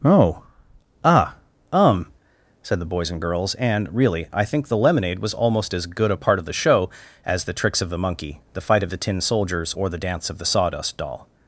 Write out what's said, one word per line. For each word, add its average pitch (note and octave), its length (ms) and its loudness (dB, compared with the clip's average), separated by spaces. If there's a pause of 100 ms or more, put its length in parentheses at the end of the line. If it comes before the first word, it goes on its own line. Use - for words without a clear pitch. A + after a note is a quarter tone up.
"Oh! C3+ 380 6 (600)
Ah! C#3+ 320 4 (380)
Um!" C#3+ 340 4 (560)
said G2 160 -2
the F2 60 -6
boys E2+ 240 -2
and E2+ 100 -6
girls, F2 360 -2
and, G#2+ 360 -2
really, F#2 400 0
I G2+ 140 0
think D3 220 -4
the A#2 100 0
lemonade G#2 420 2
was G#2 140 -6
almost A2+ 400 0
as F2 140 -4
good G#2 240 -2
a F#2 60 0
part G2+ 200 2
of E2+ 80 -8
the E2 80 -8
show A2 380 2 (340)
as F2+ 200 -2
the F#2 80 -6
tricks - 280 -2
of F2+ 80 -4
the E2+ 80 -6
Monkey, E2+ 420 -6 (140)
the - 80 -8
fight G#2 220 2
of F2 80 -6
the F#2 60 -6
Tin G2 220 -4
Soldiers, F#2 580 -2
or F#2+ 120 -2
the F2 80 -6
dance F2+ 320 -6
of D#2+ 100 -10
the E2+ 60 -10
Sawdust E2 520 -2
Doll. C#2 320 -10 (180)